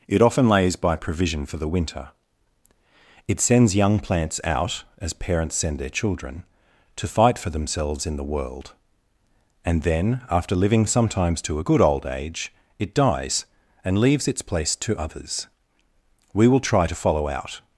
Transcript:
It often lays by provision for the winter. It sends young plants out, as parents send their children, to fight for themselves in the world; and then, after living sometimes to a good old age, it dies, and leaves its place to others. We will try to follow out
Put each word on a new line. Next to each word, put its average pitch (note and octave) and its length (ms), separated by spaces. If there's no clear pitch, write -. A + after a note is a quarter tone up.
It G2+ 140
often A#2+ 280
lays F#2+ 260
by E2+ 200
provision D#2+ 500
for - 120
the D2+ 100
winter. D#2 420
It G2 120
sends A#2+ 360
young G2+ 240
plants E2+ 440
out, D#2+ 400
as E2 140
parents E2 420
send D2+ 240
their C2+ 140
children, E2 500
to - 120
fight A#2 300
for - 120
themselves D2+ 560
in D#2 120
the C#2+ 120
world; C2+ 440
and E2+ 200
then, F2+ 460
after F2 260
living G#2 320
sometimes F#2+ 560
to D2+ 160
a D#2 40
good D3 200
old C#2+ 260
age, C#2 460
it F#2+ 160
dies, C#2+ 500
and F#2 140
leaves C3+ 300
its - 140
place - 340
to - 220
others. - 500
We A2 140
will C3 120
try F#2+ 280
to E2 60
follow D2+ 340
out - 360